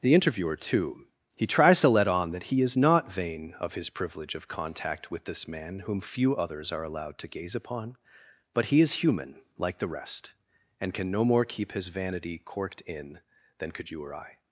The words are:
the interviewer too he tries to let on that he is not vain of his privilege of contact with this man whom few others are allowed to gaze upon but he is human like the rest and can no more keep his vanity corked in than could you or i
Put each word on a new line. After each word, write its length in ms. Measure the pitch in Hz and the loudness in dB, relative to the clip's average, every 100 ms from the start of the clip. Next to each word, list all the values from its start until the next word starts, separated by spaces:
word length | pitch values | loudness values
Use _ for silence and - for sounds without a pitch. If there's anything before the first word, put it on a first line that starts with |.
the 140 | 131 | 8
interviewer 400 | 165 175 104 85 | 6 6 0 -2
too 500 | 78 - 113 78 - - _ _ - | -4 0 0 0 -6 -18 _ _ -6
he 80 | |
tries 380 | 110 - 165 180 | 0 6 8 8
to 80 | 139 | 6
let 180 | 110 101 | 6 4
on 240 | 90 85 | 2 0
that 240 | 87 - | -4 -2
he 80 | 131 | 2
is 140 | 127 127 | 2 4
not 360 | 147 170 - | 6 4 2
vain 440 | 95 87 80 80 - | -4 -4 -6 -10 -8
of 160 | 87 | -6
his 160 | 95 - | -6 -8
privilege 460 | - 87 80 76 80 | -6 -8 -6 -10 -12
of 100 | - | -10
contact 640 | - 80 80 80 78 - | -8 -6 -6 -6 -6 -8
with 140 | 85 | -8
this 240 | - 82 - | -6 -8 -6
man 320 | 80 80 95 | -8 -8 -10
whom 200 | 92 101 | -6 -6
few 360 | - - 131 139 | -6 0 2 2
others 340 | 85 76 78 | -4 -6 -6
are 140 | 80 | -6
allowed 340 | 80 78 76 73 | -6 -6 -8 -10
to 100 | - | -12
gaze 280 | 80 87 113 | -10 -8 -8
upon 400 | - 120 110 127 _ - - _ _ | -6 -8 -8 -14 _ -20 -20 _ _
but 120 | - 113 | -2 4
he 140 | 143 | 6
is 220 | 160 - | 4 4
human 380 | 165 92 67 - _ - | 2 2 -4 -14 _ -4
like 220 | 87 90 | -4 -2
the 80 | 95 | -6
rest 420 | 73 - - - _ _ _ _ _ | -6 -8 -12 -12 _ _ _ _ _
and 140 | 98 | -6
can 160 | 95 92 | -4 -4
no 140 | 101 | 0
more 200 | 120 120 | 4 4
keep 280 | 120 - 104 | 2 -4 -4
his 160 | 104 90 | -4 -6
vanity 500 | 90 95 90 85 82 | -6 -4 -4 -6 -10
corked 420 | - - 95 - | -10 -8 -8 -8
in 360 | - 78 71 73 _ _ _ _ | -12 -10 -10 -16 _ _ _ _
than 140 | 80 | -10
could 180 | - - | -8 -10
you 140 | 80 | -10
or 100 | 71 | -10
i 240 | 73 - - _ | -12 -14 -20 _